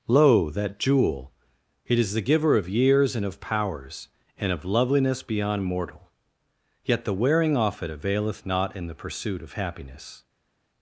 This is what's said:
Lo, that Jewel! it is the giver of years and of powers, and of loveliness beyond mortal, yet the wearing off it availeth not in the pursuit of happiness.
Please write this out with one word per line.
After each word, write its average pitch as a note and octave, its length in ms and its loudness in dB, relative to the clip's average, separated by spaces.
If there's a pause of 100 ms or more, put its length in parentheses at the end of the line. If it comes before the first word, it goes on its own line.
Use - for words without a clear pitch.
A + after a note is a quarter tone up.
Lo, A#2+ 420 6
that G2 300 -4
Jewel! F2+ 520 0 (540)
it A#2+ 140 2
is G#2 140 0
the G#2+ 80 0
giver D3 360 2
of F2+ 120 -2
years C3 460 2
and G#2 100 -2
of G2 140 -6
powers, E2+ 680 -6 (300)
and G2 140 -2
of D#2 140 -4
loveliness B2+ 580 0
beyond G#2 420 -2
mortal, F2+ 440 -6 (760)
yet A#2 200 0
the G#2+ 80 0
wearing D3+ 420 2
off G#2+ 280 0
it E2 60 -4
availeth G2+ 560 -4
not F#2 300 -2
in F2+ 120 -6
the E2 80 -8
pursuit F#2 460 -6
of - 120 -14
happiness. C#2+ 720 -8 (580)